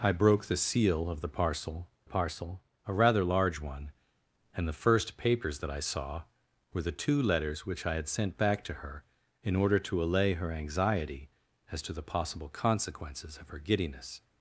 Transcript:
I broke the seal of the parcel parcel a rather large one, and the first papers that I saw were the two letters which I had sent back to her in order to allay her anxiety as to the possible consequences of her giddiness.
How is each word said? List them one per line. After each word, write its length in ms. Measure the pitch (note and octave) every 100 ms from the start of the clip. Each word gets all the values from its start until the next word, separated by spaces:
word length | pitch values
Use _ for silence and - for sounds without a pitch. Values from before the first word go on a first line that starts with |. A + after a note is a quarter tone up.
I 80 | G#2
broke 340 | F2 G#2+ G#2
the 120 | - F2+
seal 540 | - B2 G#2 D#2+ E2+
of 100 | D#2+
the 60 | D2+
parcel 600 | - E2 D#2 - E2 F2 _
parcel 560 | _ G2+ E2 - E2+ F#2 _ _ -
a 80 |
rather 300 | G2 A#2 A2
large 360 | F2+ F#2 F#2+ D#2
one, 320 | C#2+ C#2 D2 - _ _ _ _ _ -
and 100 | E2
the 60 |
first 460 | D#2 A#2 A2+ - -
papers 400 | A#2+ A#2+ D#2+ C#2+
that 120 | D2
I 100 | C#2+
saw 420 | - - C#2 D#2+ - _ _ _ _
were 80 | F#2
the 100 | E2
two 320 | D#2 - D3
letters 440 | A#2+ E2 D2+ D#2 -
which 180 | F2
I 120 | F2 D#2+
had 120 | D#2+
sent 300 | - G2+ -
back 260 | G#2 G#2
to 100 | -
her 300 | D2+ C#2+ C#2+ _ _ _ _
in 120 | G#2
order 240 | F#2 G2 G2+
to 240 | - F#2
allay 300 | E2 F#2 G2
her 180 | E2+ F2
anxiety 760 | D#2 D2+ D#2 G2 G2+ D2 C#2 - _ _ _ _
as 120 | E2
to 100 | -
the 100 | D#2+
possible 460 | - F2 E2 D#2+ D2+
consequences 880 | - A#2 A2 - - D2+ C#2+ D#2+ -
of 140 | -
her 80 | D2+
giddiness. 640 | D2+ G2+ E2 C2+ - - _ _